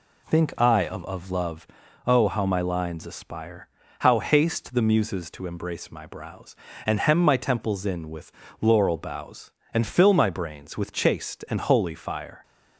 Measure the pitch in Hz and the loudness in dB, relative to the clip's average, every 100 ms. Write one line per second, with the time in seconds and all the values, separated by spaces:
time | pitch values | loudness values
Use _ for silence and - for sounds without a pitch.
0 | _ _ _ 160 160 - 120 110 80 95 | _ _ _ 2 2 2 4 4 2 -4
1 | - 90 92 90 87 80 - - - _ | -6 -8 -4 -2 -2 -6 -16 -20 -20 _
2 | - 123 104 107 95 90 90 90 87 82 | 2 4 4 2 0 0 0 -2 -2 -6
3 | 82 - - 85 80 90 - _ _ _ | -10 -16 -14 -12 -12 -16 -20 _ _ _
4 | 127 117 - 147 160 - - 123 110 110 | 4 4 2 2 2 -4 -4 0 4 2
5 | 104 95 87 - 92 85 87 87 - 78 | 2 -4 -8 -10 -8 -6 -6 -6 -10 -14
6 | 78 78 80 90 - - - - - 110 | -14 -14 -14 -16 -20 -20 -20 -8 -2 0
7 | - 160 170 131 - 120 113 98 98 90 | 2 2 2 0 0 -2 -2 -2 -2 -4
8 | 78 78 - - - - 110 113 95 82 | -6 -10 -12 -20 -20 -2 2 4 4 0
9 | 80 73 78 - - _ _ 117 113 - | -6 -10 -10 -18 -20 _ _ -2 0 4
10 | 196 190 107 90 82 76 71 - 101 - | 6 6 2 0 -6 -8 -12 -6 -6 0
11 | 160 95 - - - 110 - 127 90 78 | 0 0 -6 -12 -6 -4 2 2 2 -6
12 | - 78 73 - _ _ _ | -8 -8 -10 -16 _ _ _